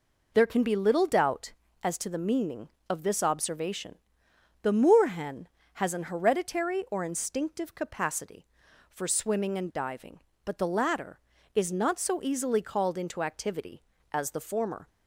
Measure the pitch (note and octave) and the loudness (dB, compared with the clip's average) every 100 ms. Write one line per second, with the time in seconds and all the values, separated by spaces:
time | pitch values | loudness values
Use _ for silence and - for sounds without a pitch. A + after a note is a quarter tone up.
0 | _ _ _ G#3+ A3+ A#3+ A#3 G3+ G3 C#4 | _ _ _ 2 4 2 2 2 2 4
1 | F#4 G#3+ C#3+ - - _ _ _ F3+ E3+ | 4 4 2 0 -10 _ _ _ -4 -4
2 | F#3+ E3+ F3+ C4 F#3 A#2 A2 _ _ D#3+ | -6 -4 0 0 -2 -6 -14 _ _ -2
3 | F3+ - E3 D3+ - D#3 E3 G3+ - - | 0 2 2 0 -4 -4 -6 -6 -10 -18
4 | _ _ _ _ _ _ G#3 G#3 D4 A4+ | _ _ _ _ _ _ 2 6 8 8
5 | E4 E3+ D3 C3+ F3 _ _ - F#3 F3 | 8 0 -8 -10 -16 _ _ -2 -2 -2
6 | E3 F3 G3 C#4+ F4+ F4 E4+ F#4+ - G3 | -6 2 4 4 -2 -4 -2 -2 -4 -4
7 | E3+ E3+ - C4 D#4 - E4 - D4+ - | -2 -4 -4 -2 -4 -4 -10 -6 -8 -2
8 | E3 - D3 - _ _ _ _ _ - | -2 -2 -10 -18 _ _ _ _ _ -8
9 | F3+ - A3 G3+ G3 F#3+ F3+ D#3 C3 C3 | -2 -2 0 0 0 -2 -4 -4 -6 -6
10 | - - _ _ - - F3 F#3 C#4+ D#4 | -14 -20 _ _ -8 -2 0 2 0 -2
11 | - - _ _ _ G#3+ F3+ F3+ B3 F4+ | -6 -16 _ _ _ -2 0 0 0 0
12 | - F4+ C4+ C4+ C4 A3 - G#3 F#3+ F3+ | -2 -2 -2 -2 0 0 0 0 0 -2
13 | F3 - D#3 - G#3 E3 - - _ _ | -6 -4 -6 -4 -6 -6 -10 -20 _ _
14 | _ D3+ C#3+ D#3+ - G#3+ A3 C#3+ - _ | _ -4 -2 -6 -4 -2 -2 -6 -14 _